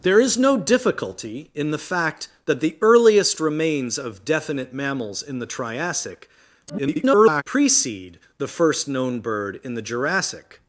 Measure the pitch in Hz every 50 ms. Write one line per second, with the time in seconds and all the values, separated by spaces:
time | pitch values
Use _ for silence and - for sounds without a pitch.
0 | - 185 190 214 254 254 - 226 254 269 277 233 156 - 240 240 - 208 - -
1 | - 95 95 - - 110 107 135 156 _ _ 151 147 151 151 147 - - 185 175
2 | 165 156 151 - - - _ _ _ - 147 127 156 160 160 _ 214 220 233 240
3 | 233 226 214 202 180 - - - 156 156 151 156 160 160 151 143 127 120 - 147
4 | 135 120 104 92 - - 156 156 - - 147 135 127 - 131 135 139 139 139 131
5 | 117 104 98 - - 147 135 127 117 110 - - 123 113 117 131 165 175 160 -
6 | - 101 90 _ - _ _ _ _ _ _ _ _ - 160 - 135 139 - 196
7 | 220 262 277 202 214 220 151 147 - - - 269 285 277 - - - 127 107 95
8 | 92 90 87 _ _ _ _ _ 143 - - - 170 156 156 - - 143 135 131
9 | 131 127 123 117 107 117 110 104 101 101 95 - - 131 120 117 107 101 117 120
10 | 135 156 180 190 165 - - 80 _ _ - _ _